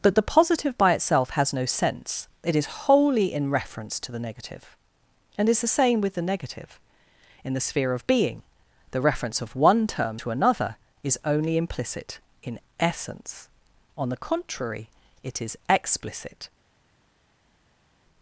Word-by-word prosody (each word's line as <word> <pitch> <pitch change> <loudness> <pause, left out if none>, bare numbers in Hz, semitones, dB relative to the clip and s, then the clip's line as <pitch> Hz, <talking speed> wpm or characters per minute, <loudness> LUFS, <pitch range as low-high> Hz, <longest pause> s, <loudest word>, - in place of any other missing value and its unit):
But 200 -1 +5
the 215 - +5
positive 315 - +3
by 190 -3 +6
itself 130 -5 +2
has 140 -1 +1
no 130 -2 -2
sense; 125 - -2 0.2
it 170 -1 0
is 150 - -2
wholly 275 -8 +5
in 145 -1 -2
reference 110 -5 -3
to - - -9
the 120 - -7
negative. 115 -2 -11 0.6
And 205 +1 +2
it - - +6
is 230 -1 +3
the 235 - -2
same 240 -2 +4
with 195 -1 -2
the 175 - -3
negative. 175 -8 -6 0.6
In 130 - -5
the 130 - -2
sphere 130 -2 0
of 125 - -6
Being 255 -4 +2 0.5
the 130 - -3
reference 125 -6 0
of 120 0 -10
one 200 - +6
term 110 - -3
to 115 +1 -7
another 185 - +1 0.3
is 135 -3 +1
only 155 +2 +1
implicit; 165 -8 -5 0.2
in - - -9 0.2
Essence - - -4 0.5
on 130 -3 -3
the 125 - -5
contrary 120 - -5 0.3
it 130 -1 -7
is 115 -2 -6
explicit. - - -1
150 Hz, 155 wpm, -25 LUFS, -, 0.6 s, by